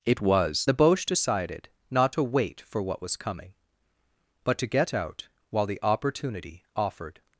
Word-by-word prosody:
It 120 +1 +2
was 95 -6 +3
the 135 - +6
Boche 160 +7 +6
decided 100 - 0 0.2
not 130 0 +4
to 155 - +1
wait 130 0 -1
for 110 - -5
what 95 -1 -5
was 90 - -2
coming 90 +2 -9 0.9
but - - +1
to - - -1
get - - +1
out - - -5 0.2
while 105 -1 +1
the 100 -1 -6
opportunity 105 - -2
offered." - - -4
105 Hz, 160 wpm, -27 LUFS, 95-135 Hz, 0.9 s, the